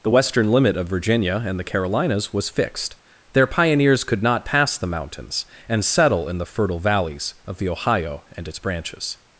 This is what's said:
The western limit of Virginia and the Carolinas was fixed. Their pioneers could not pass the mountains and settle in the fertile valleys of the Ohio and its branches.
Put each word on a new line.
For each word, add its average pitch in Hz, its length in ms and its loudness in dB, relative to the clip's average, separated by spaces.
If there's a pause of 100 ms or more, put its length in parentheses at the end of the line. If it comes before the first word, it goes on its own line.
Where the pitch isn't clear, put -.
The 110 80 0
western 117 400 4
limit 113 280 4
of 90 100 -4
Virginia 95 560 0
and 92 160 -4
the 90 40 -6
Carolinas 104 680 -2
was 101 160 -2
fixed. - 500 -4 (360)
Their 135 160 6
pioneers 143 560 4
could 101 180 -2
not 117 240 0
pass 143 320 0
the - 80 -6
mountains 76 600 -8 (220)
and 110 160 0
settle 107 440 2
in 87 100 -4
the 85 80 -4
fertile - 340 -2
valleys 90 540 -2 (120)
of 95 120 -10
the 95 100 -2
Ohio 85 560 -2 (120)
and 80 120 -10
its 78 120 -12
branches. - 600 -8 (220)